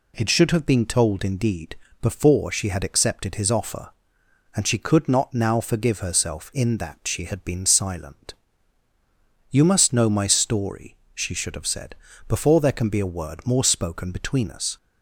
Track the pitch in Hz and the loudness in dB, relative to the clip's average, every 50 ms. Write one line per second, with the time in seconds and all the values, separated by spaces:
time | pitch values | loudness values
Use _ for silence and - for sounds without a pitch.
0 | _ _ - - 110 - - - 175 151 170 170 147 - 135 120 113 - - 127 | _ _ -6 -6 -2 0 4 4 4 4 4 0 2 2 2 2 2 2 2 4
1 | 117 110 101 92 - 98 95 90 117 110 95 82 80 - - - - _ - _ | 4 4 2 0 -2 -4 -2 -2 -2 -2 -2 -4 -8 -14 -16 -18 -18 _ -14 _
2 | - 117 - - - 151 143 107 82 85 - - - 104 92 98 92 - - - | -2 -2 -2 4 6 6 6 6 2 -4 -6 -4 -4 -4 -4 -4 -4 -2 -2 0
3 | - 98 92 - - 95 - - 101 98 113 107 - - - - - - _ _ | 0 0 -2 -4 -8 -8 -6 -2 0 0 0 0 -2 -6 -10 -12 -12 -16 _ _
4 | _ _ _ _ _ _ _ _ _ _ - - 101 - - 107 _ - 156 160 | _ _ _ _ _ _ _ _ _ _ -8 -4 -2 -2 -4 -4 _ 2 2 2
5 | 151 - 127 127 143 _ - 120 113 113 113 117 - - 120 107 107 123 107 - | 4 4 2 2 0 _ -2 0 0 2 2 0 0 -2 -4 0 0 -2 -2 -2
6 | - 90 85 - - 85 78 76 - - - 143 123 117 117 98 90 78 71 _ | -6 -2 -2 -2 -2 -2 -6 -10 -14 -8 -2 0 0 0 0 -2 -4 -8 -10 _
7 | _ - - - 87 - 101 92 _ - 90 90 95 - - - 101 95 92 82 | _ -8 -6 -6 -6 -8 -8 -8 _ -8 -6 -2 0 2 2 2 2 -2 -6 -8
8 | 76 69 69 _ _ - - _ _ _ _ _ _ _ _ _ _ _ _ _ | -10 -16 -20 _ _ -20 -20 _ _ _ _ _ _ _ _ _ _ _ _ _
9 | _ _ _ _ _ _ _ _ _ _ - 131 151 175 196 180 - - 127 120 | _ _ _ _ _ _ _ _ _ _ 4 4 6 6 6 4 2 2 4 2
10 | 117 110 104 104 101 101 - - - - 117 104 98 95 - - - - _ _ | 2 4 2 0 2 2 0 0 0 -2 -2 -4 -2 -6 -8 -10 -14 -20 _ _
11 | _ _ _ - - - 90 - - 90 78 76 - - - - - - - - | _ _ _ -8 -8 -6 -6 -8 -8 -8 -10 -8 -6 -6 -6 -6 -10 -16 -18 -20
12 | _ - - - - - 113 - - 147 156 165 151 139 - - 117 107 104 104 | _ -20 -20 -20 -4 -2 -2 2 4 4 4 6 4 2 2 2 -2 0 0 0
13 | 98 92 85 85 78 76 78 78 - 120 127 131 123 - - - 95 85 82 - | -2 -2 -4 -6 -8 -8 -10 -8 -2 0 0 2 2 2 0 0 -2 -6 -6 -8
14 | - 92 87 - - - - 135 113 76 62 - - - - _ _ _ _ _ | -8 -8 -8 -8 -6 -2 -2 -2 -2 -2 -6 -8 -8 -8 -8 _ _ _ _ _